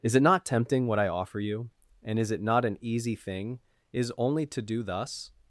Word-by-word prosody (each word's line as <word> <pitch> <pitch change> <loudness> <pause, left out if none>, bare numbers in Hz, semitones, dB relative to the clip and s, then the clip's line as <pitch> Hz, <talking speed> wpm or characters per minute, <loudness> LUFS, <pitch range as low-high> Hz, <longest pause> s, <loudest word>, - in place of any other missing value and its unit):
Is 115 +2 +2
it 130 - +8
not 175 +3 +7
tempting 125 +1 +2
what 105 -2 +2
I 100 - +4
offer 95 +3 -3
you, 105 +3 -4 0.3
and 110 0 -2
is 110 -1 +1
it 110 - -2
not 115 +3 +4
an 105 -4 -2
easy 115 -1 -2
thing, 100 +6 -7 0.3
is 120 -1 0
only 145 +6 +1
to 135 -2 -5
do 110 +1 -3
thus? 95 -6 -6
115 Hz, 220 wpm, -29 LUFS, 105-125 Hz, 0.3 s, it